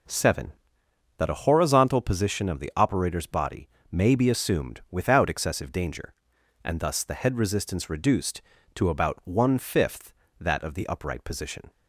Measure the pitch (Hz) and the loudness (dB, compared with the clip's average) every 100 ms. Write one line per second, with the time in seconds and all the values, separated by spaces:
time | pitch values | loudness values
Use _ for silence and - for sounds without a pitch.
0 | - - 127 95 - - _ _ _ _ | -8 2 2 2 -6 -14 _ _ _ _
1 | _ _ 90 76 - 151 170 135 131 131 | _ _ -4 0 4 4 6 4 4 2
2 | - 90 101 - 98 73 71 - 107 98 | 0 0 0 -2 -4 -4 -6 0 2 2
3 | 90 85 - 82 73 - - _ _ 85 | 0 -2 -4 -4 -4 -6 -18 _ _ 2
4 | 107 131 123 117 - 87 64 - - 90 | 4 4 2 2 0 0 -2 -12 -8 -4
5 | 101 135 85 82 - - 71 92 87 - | 2 4 4 0 -4 -4 -6 -4 -4 -6
6 | - _ _ _ _ _ - 85 78 - | -14 _ _ _ _ _ -6 -4 -2 -4
7 | - 80 131 120 104 101 - 92 - 80 | -6 -2 -2 0 0 0 -2 -6 -4 -2
8 | 139 107 - - _ _ _ - 92 76 | 2 2 0 -10 _ _ _ -2 0 2
9 | 78 - - 90 127 127 - 160 73 - | -2 -2 -4 2 2 2 0 0 0 -2
10 | - _ _ _ 82 73 80 73 - 85 | -20 _ _ _ -2 -2 -2 -6 -6 -6
11 | 76 62 - 80 73 - - _ | -6 -8 -8 -8 -8 -10 -16 _